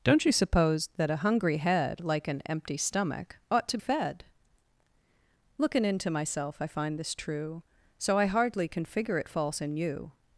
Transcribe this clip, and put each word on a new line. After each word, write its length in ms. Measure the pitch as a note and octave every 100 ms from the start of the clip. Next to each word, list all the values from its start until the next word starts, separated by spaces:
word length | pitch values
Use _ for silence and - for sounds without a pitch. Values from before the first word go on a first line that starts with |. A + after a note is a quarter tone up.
Don't 220 | - D4+
you 60 | E4+
suppose 580 | A#3 F#3 F3+ D#3+ D#3 - -
that 140 | D3+
a 60 | D#3
hungry 400 | G3+ A3+ F3 D3+
head, 440 | E3 F3+ C3 -
Like 300 | E3+ D3+ -
an 120 | C#3 -
empty 300 | D#3 - C#3+
stomach, 600 | - G3 F#3 - - - _
ought 160 | A#3 -
to 80 | A3+
fed? 480 | - D4 E3 - - _ _ _ _ _ _ _ _ _ _ _ _ -
Looking 260 | D4 C4+
into 260 | G#3 F#3+ F3+
myself, 460 | D#3+ D#3 - C#3+ -
I 80 | C#3+
find 300 | - D3+ D#3
this 160 | D#3+
true, 480 | - - D3 D#3 E3 - _ _ _
So 200 | - G3
I 80 | G3+
hardly 420 | G#3+ A#3+ G#3 E3+
can 180 | - E3
figure 320 | - A3+ E3
it 100 | -
false 320 | E3 D3 -
in 140 | D3
you. 380 | D3+ E3+ C#3 D#3 _ _